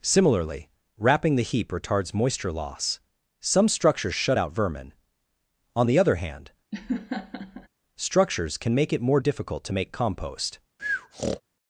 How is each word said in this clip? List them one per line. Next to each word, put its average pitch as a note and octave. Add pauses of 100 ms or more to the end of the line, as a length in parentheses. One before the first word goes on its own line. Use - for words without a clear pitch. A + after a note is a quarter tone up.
Similarly, F2 (280)
wrapping C#3+
the B2
heap G#2+
retards F#2
moisture G#2
loss. D2+ (400)
Some -
structures C#3
shut B2+
out E2
vermin. D#2 (840)
On A#2+
the B2
other E3
hand, D#2 (1400)
structures F2+
can A2+
make C#3+
it D3+
more C3
difficult A2+
to -
make G2
compost. F2+ (1120)